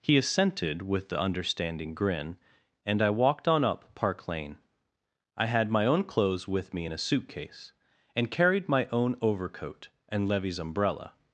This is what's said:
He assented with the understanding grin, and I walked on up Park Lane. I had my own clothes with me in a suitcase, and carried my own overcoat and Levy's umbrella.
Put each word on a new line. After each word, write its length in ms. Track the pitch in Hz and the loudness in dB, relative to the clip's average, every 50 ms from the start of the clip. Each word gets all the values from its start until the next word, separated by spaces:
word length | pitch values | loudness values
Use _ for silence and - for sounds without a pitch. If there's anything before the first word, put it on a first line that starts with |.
He 160 | _ - 151 | _ 6 4
assented 640 | 135 123 - - - 196 196 196 - 87 80 76 85 | 4 4 2 2 2 2 2 2 0 -4 -2 -2 -4
with 280 | 98 95 98 95 95 - | -2 0 0 -2 0 -2
the 100 | 87 76 | -2 0
understanding 720 | 90 95 87 92 87 - - - 87 82 82 78 80 78 80 | 0 0 0 -2 -4 -4 -4 -2 -4 -4 -4 -6 -8 -8 -4
grin, 440 | - 101 98 87 78 73 80 - _ _ _ _ _ _ _ _ _ _ | 0 0 0 0 -2 -4 -8 -10 _ _ _ _ _ _ _ _ _ _
and 160 | 104 107 104 | -2 2 2
I 100 | 107 104 | 2 2
walked 360 | 104 110 123 135 147 - - | 2 4 4 2 2 2 2
on 160 | 165 160 156 139 | 2 2 4 2
up 300 | 107 87 - - _ _ | 2 0 -2 -8 _ _
Park 340 | - - 101 90 - - | -2 -2 -2 -2 -2 -6
Lane. 300 | - 85 80 76 73 73 - _ _ _ _ _ _ _ _ _ _ _ _ _ _ _ | -6 -6 -4 -6 -8 -12 -16 _ _ _ _ _ _ _ _ _ _ _ _ _ _ _
I 80 | - 110 | -4 -2
had 240 | 117 120 113 110 107 | 2 2 2 2 4
my 160 | 110 107 104 | 2 2 4
own 180 | 120 147 180 196 | 4 2 2 0
clothes 440 | - - 113 101 95 92 90 - | 0 2 2 2 2 2 -2 -2
with 260 | - 95 95 92 - - | -2 -2 -2 -2 -2 -6
me 120 | 87 82 | -6 -4
in 80 | 82 | -6
a 60 | 82 | -6
suitcase, 760 | - - - 147 131 - - - - 73 - - - - - _ _ _ _ _ _ _ _ _ | -6 -2 -2 -2 -2 -2 -6 -12 -12 -12 -12 -14 -20 -20 -20 _ _ _ _ _ _ _ _ _
and 160 | 123 123 113 | -4 -4 -2
carried 360 | - - 175 180 190 202 180 | 0 2 2 2 2 0 0
my 180 | - 139 131 120 | 0 0 0 0
own 300 | - - 120 123 123 123 - | 0 0 0 0 0 0 0
overcoat 680 | 117 110 104 92 92 87 - - 80 71 - _ - - _ _ _ | 0 0 0 0 -4 -8 -8 -10 -10 -12 -12 _ -20 -20 _ _ _
and 200 | _ 107 104 101 | _ -4 -2 0
Levy's 300 | 98 101 98 92 95 87 | 0 0 0 -2 -4 -4
umbrella. 560 | 87 82 80 80 101 101 98 82 71 - - _ _ _ _ | -4 -6 -4 -2 0 0 0 -2 -4 -10 -16 _ _ _ _